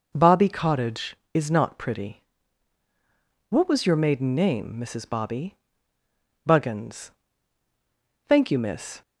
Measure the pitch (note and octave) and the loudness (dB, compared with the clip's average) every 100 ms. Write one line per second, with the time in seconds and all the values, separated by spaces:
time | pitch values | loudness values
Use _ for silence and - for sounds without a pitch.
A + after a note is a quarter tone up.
0 | _ C#3 E3+ F3+ G3+ - E3 C#3+ A#2 A2+ | _ 4 6 6 2 2 -2 -2 -4 -6
1 | - - _ D#3+ D3+ E3 C3 - - G2+ | -12 -16 _ -4 0 0 0 -4 -8 -8
2 | G2+ - _ _ _ _ _ _ _ _ | -10 -14 _ _ _ _ _ _ _ _
3 | _ _ _ _ _ B3 F4+ C#4+ F#3 D#3 | _ _ _ _ _ 0 2 0 2 2
4 | D3+ C3+ C3 C3 G3 A#2 - A2+ A#2+ A#2 | 2 0 0 0 0 -2 -6 -10 -8 -10
5 | - A#2 A2 A#2 F3+ _ _ _ _ _ | -6 -6 -4 -6 -8 _ _ _ _ _
6 | _ _ _ _ - D#3+ C3 G#2 A2+ - | _ _ _ _ 2 2 2 -8 -10 -16
7 | - _ _ _ _ _ _ _ _ _ | -20 _ _ _ _ _ _ _ _ _
8 | _ _ _ D4 C4+ C3+ A2 E2 - - | _ _ _ 2 4 -2 -2 -6 -12 -18
9 | _ _ | _ _